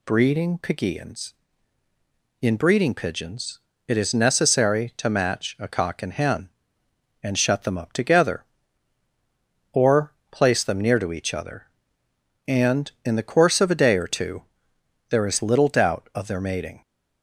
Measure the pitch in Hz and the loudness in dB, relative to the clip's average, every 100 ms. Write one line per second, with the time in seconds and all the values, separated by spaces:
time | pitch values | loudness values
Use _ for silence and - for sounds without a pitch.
0 | - 110 127 147 170 175 - 151 101 80 | 0 2 2 2 -2 -4 -6 -4 -4 -4
1 | 85 - - _ _ _ _ _ _ _ | -12 -14 -16 _ _ _ _ _ _ _
2 | _ _ _ _ 120 110 160 208 165 - | _ _ _ _ -2 2 2 2 2 -2
3 | 87 80 82 - - - _ _ - 110 | -6 -8 -12 -12 -14 -14 _ _ -4 -2
4 | 98 120 120 - 156 - 107 107 117 - | 0 2 2 4 2 2 2 0 -4 -6
5 | 113 104 92 - - - 95 - 90 - | -2 0 -2 -4 -10 -12 -6 -2 -4 -4
6 | 95 110 143 87 92 _ _ _ _ _ | -8 -2 -2 -2 -6 _ _ _ _ _
7 | _ _ 104 98 - 101 - 90 82 - | _ _ -6 -2 0 0 -2 -6 -6 -6
8 | 120 170 135 82 _ _ _ _ _ _ | 2 4 4 -4 _ _ _ _ _ _
9 | _ _ _ _ _ _ _ 135 127 147 | _ _ _ _ _ _ _ 2 4 4
10 | 147 _ _ - 135 117 - 98 107 123 | 0 _ _ 2 2 2 -2 0 2 2
11 | 92 82 - 80 87 - _ _ _ _ | 0 -6 -6 -8 -10 -16 _ _ _ _
12 | _ _ _ _ - 127 123 135 143 _ | _ _ _ _ -2 2 2 0 -4 _
13 | 123 113 - 160 170 - 185 160 135 95 | -2 -2 2 4 4 4 0 4 4 4
14 | 85 - 87 92 _ _ _ _ _ _ | -2 -6 -6 -8 _ _ _ _ _ _
15 | _ 117 101 - 107 123 143 127 95 82 | _ -2 0 -4 0 2 2 2 2 0
16 | _ - 98 95 95 92 80 - _ _ | _ -12 -8 -6 -4 -6 -8 -14 _ _
17 | _ _ | _ _